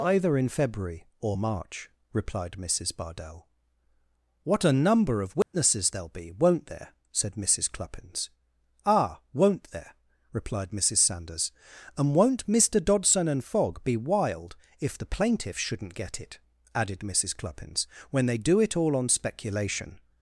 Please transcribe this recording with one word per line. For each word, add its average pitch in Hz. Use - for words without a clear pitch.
'Either 180
in 131
February 104
or 104
March,' 101
replied 95
Missus 85
Bardell. 82
'What 190
a 160
number 151
of 95
witnesses 147
there'll 90
be, 85
won't 165
there?' -
said -
Missus -
Cluppins. -
'Ah! 185
won't 180
there!' -
replied 95
Missus 104
Sanders. 85
'And 143
won't 233
Mister 214
Dodson 190
and 139
Fogg 135
be 120
wild 113
if -
the -
plaintiff 208
shouldn't 101
get -
it?' -
added 98
Missus 98
Cluppins, -
'when 131
they 120
do 160
it 214
all 160
on 127
speculation! -